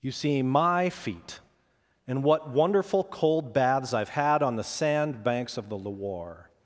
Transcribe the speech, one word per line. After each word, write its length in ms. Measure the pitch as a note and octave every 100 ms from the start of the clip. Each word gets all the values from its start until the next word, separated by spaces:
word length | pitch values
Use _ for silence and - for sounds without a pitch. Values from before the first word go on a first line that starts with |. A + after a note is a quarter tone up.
You 100 | C3+
see, 300 | - D3 C#3
my 480 | C3 C#3 E3+ F3 F3+
feet... 500 | - - E2+ - - _ _ _ _ _ _ -
And 160 | C3
what 260 | C#3 D#3 D3+
wonderful 560 | B2+ E3+ G3 F#3 G3
cold 480 | F#3 - D#3 D#3+ C3+
baths 400 | A#2+ B2+ C3+ B2+
I've 160 | A#2 G#2
had 340 | D3+ D3 D3+
on 140 | C#3 A2+
the 80 |
sand 580 | G2+ - D#3 D3+ D3+ A#2+
banks 320 | A2 A#2+ A#2+
of 140 | - G#2
the 80 | G#2
Loire... 760 | G2+ G2+ G2 F2+ E2+ E2+ - _